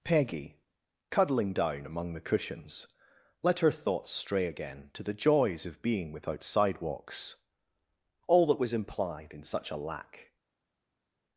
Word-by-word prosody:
Peggy, 130 Hz, -, 0 dB, 0.5 s
cuddling 120 Hz, -8 st, +2 dB
down 75 Hz, -6 st, -2 dB
among 85 Hz, +2 st, -7 dB
the 80 Hz, -, -10 dB
cushions, -, -, -2 dB, 0.6 s
let 180 Hz, 0 st, +3 dB
her 160 Hz, -3 st, +5 dB
thoughts -, -, -2 dB
stray 95 Hz, -3 st, +3 dB
again 70 Hz, -3 st, -10 dB
to -, -, -7 dB
the 105 Hz, -, -4 dB
joys 105 Hz, -, +3 dB
of 80 Hz, -3 st, -12 dB
being 95 Hz, -10 st, -2 dB
without 75 Hz, -, -7 dB
sidewalks, -, -, +3 dB, 0.9 s
all 175 Hz, -1 st, +7 dB
that -, -, +3 dB
was 120 Hz, -2 st, +1 dB
implied 110 Hz, -3 st, -5 dB
in 75 Hz, -, -15 dB
such -, -, 0 dB
a 75 Hz, -, -5 dB
lack. 75 Hz, -, -10 dB
95 Hz, 135 wpm, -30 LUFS, -, 0.9 s, all